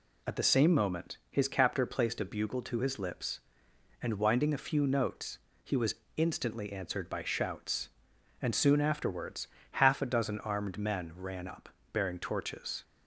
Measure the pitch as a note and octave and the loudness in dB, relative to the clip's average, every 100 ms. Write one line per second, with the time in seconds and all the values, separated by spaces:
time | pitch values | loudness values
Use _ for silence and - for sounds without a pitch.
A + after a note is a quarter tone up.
0 | _ _ - G#2+ - C3 D#3+ D#3 G2+ F2 | _ _ -6 -2 2 6 6 6 2 -2
1 | - - _ - C3 - C3 - A#2+ - | -8 -16 _ 0 0 4 2 4 0 0
2 | A#2 - F#2 G#2 G#2+ B2+ A#2 A#2 C3 - | 0 0 -4 -2 -2 -2 -2 -2 -2 -2
3 | F#2 - - - _ _ _ _ _ - | -6 -4 -10 -10 _ _ _ _ _ -6
4 | A#2 G2 G#2+ A#2+ D3+ C#3+ - D3+ C#3+ C#3 | -4 2 4 4 2 -2 0 0 2 2
5 | A2+ - - - _ _ - C3 A2+ - | 0 -2 -12 -12 _ _ -2 0 0 -2
6 | _ - E3 D#3 A#2+ A2+ G2+ G2 F2+ G2+ | _ 0 0 0 -4 -4 -6 -6 -4 -4
7 | F2 E2+ - - G2 E2+ - - - _ | -4 -4 -4 -2 -2 -2 -6 -6 -6 _
8 | _ _ _ _ B2 - C#3+ D3 D3 D3+ | _ _ _ _ -2 2 4 4 2 0
9 | A2 F2 E2 - - - - - C3+ C3+ | -2 -4 -8 -8 -12 -14 -12 4 4 4
10 | B2+ A#2+ G#2+ G#2 A2 G#2 G2+ F#2 G#2 G2 | 0 0 0 -2 -2 -2 -2 -2 -2 -2
11 | E2+ E2+ F#2 F#2 F2+ - - _ _ G#2+ | -4 -8 -8 -6 -8 -10 -18 _ _ -2
12 | F#2+ F2+ - G#2 - - - - - _ | -2 -2 -2 -2 -4 -10 -10 -10 -12 _